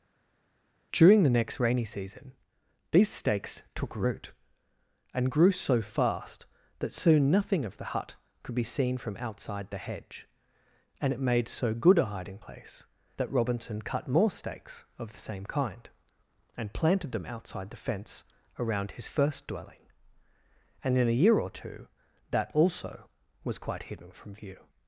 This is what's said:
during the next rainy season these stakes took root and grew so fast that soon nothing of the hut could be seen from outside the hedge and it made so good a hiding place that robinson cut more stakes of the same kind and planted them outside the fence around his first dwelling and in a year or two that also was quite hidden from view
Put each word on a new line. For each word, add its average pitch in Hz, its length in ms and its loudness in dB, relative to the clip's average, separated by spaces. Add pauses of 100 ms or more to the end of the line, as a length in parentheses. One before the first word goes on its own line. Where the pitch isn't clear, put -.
(920)
during 202 300 8
the 147 60 6
next 120 320 0
rainy 120 240 2
season - 480 -8 (580)
these 208 180 6
stakes - 540 0 (120)
took - 200 -4
root - 380 -2 (800)
and 127 180 0
grew 170 220 6
so 120 280 2
fast 104 640 -2 (340)
that - 140 -4
soon 147 380 6
nothing 185 320 2
of 101 140 -8
the - 140 -10
hut - 240 -6 (280)
could 123 120 -6
be 117 100 0
seen 127 320 0
from 107 180 -6
outside 107 560 -6
the 98 60 -6
hedge - 500 -10 (720)
and 135 140 0
it 117 80 -4
made 120 260 2
so - 260 0
good 160 240 6
a 135 100 2
hiding 98 320 -8
place - 500 -16 (300)
that 127 140 -2
robinson 117 520 0
cut - 260 -6
more 175 220 4
stakes - 540 -10 (120)
of 113 160 -8
the - 60 -12
same 98 260 -6
kind 117 460 -4 (640)
and 110 160 -6
planted 156 400 0
them 101 140 -4
outside 107 420 -8
the 113 80 -12
fence - 460 -6 (360)
around 107 340 -2
his - 140 -6
first - 400 0
dwelling 90 340 -10 (1000)
and 127 140 2
in 123 120 4
a 117 100 2
year 190 200 6
or 95 120 -2
two 98 360 -12 (440)
that 110 240 -2
also - 560 0 (340)
was 117 140 -4
quite 98 260 -6
hidden 87 260 -12
from - 220 -14
view 98 320 -14 (240)